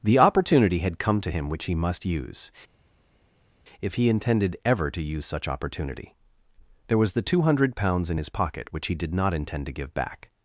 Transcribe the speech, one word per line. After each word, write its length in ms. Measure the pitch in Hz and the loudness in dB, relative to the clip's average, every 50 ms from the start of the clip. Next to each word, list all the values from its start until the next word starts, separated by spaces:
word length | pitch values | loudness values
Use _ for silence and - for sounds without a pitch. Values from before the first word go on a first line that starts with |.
| - | 4
The 140 | 107 123 | 4 6
opportunity 600 | 131 143 196 - 190 180 - 170 139 113 90 90 82 | 6 6 6 6 2 2 6 6 6 6 4 2 0
had 180 | 80 90 82 | -2 -2 -4
come 240 | _ - 110 104 104 | _ 0 2 2 2
to 100 | 101 85 | 0 -2
him 200 | 82 82 73 73 | -4 -4 -4 -4
which 160 | 78 78 - | -4 -6 -4
he 100 | - 87 | -2 0
must 300 | 80 82 87 87 - - | 0 0 0 -2 -2 -4
use, 460 | 92 85 76 62 50 - - - - _ - - _ _ _ _ _ _ _ _ _ _ _ _ _ _ _ _ _ _ _ _ - - _ | -4 -4 -4 -4 -8 -12 -12 -14 -14 _ -20 -20 _ _ _ _ _ _ _ _ _ _ _ _ _ _ _ _ _ _ _ _ -20 -14 _
if 140 | - 98 - | -6 -4 0
he 140 | - 120 117 | 2 2 2
intended 480 | 110 107 - 123 117 107 101 92 85 - _ | 2 2 2 2 2 2 2 0 -2 -2 _
ever 260 | 120 127 98 80 71 | 0 0 0 0 -4
to 100 | - 87 | -4 -4
use 240 | 78 76 78 76 71 | -6 -4 -4 -6 -6
such 220 | - - 71 - | -6 -6 -6 -4
opportunity. 680 | 73 67 - - 73 - - 80 69 62 55 - - _ _ _ _ _ _ _ _ _ - - _ - _ _ - | -6 -6 -6 -6 -8 -6 -6 -6 -6 -8 -10 -14 -18 _ _ _ _ _ _ _ _ _ -20 -20 _ -20 _ _ 0
There 80 | 117 | 2
was 160 | 110 110 98 - | 2 2 2 2
the 80 | 120 | -2
two 220 | 101 - 180 180 160 | 0 2 2 4 4
hundred 320 | 160 151 135 139 131 120 | 4 4 4 2 0 0
pounds 360 | - 104 95 90 90 87 85 | 0 0 0 2 0 0 0
in 60 | 85 | -2
his 140 | 80 73 - | -2 -2 -4
pocket, 400 | - - 92 78 - 69 - - | -2 -2 -2 -2 -4 -10 -12 -8
which 180 | - 80 - | -8 -8 -4
he 60 | - 90 | -4 -4
did 200 | 76 87 78 85 | -4 -4 -4 -2
not 200 | 95 95 98 87 | 0 0 0 0
intend 320 | 78 73 - - 76 69 | -2 -4 -4 -6 -6 -6
to 60 | 80 | -6
give 220 | 73 76 71 71 _ | -6 -8 -10 -6 _
back. 360 | 71 65 - - _ - _ _ _ | -6 -6 -6 -8 _ -20 _ _ _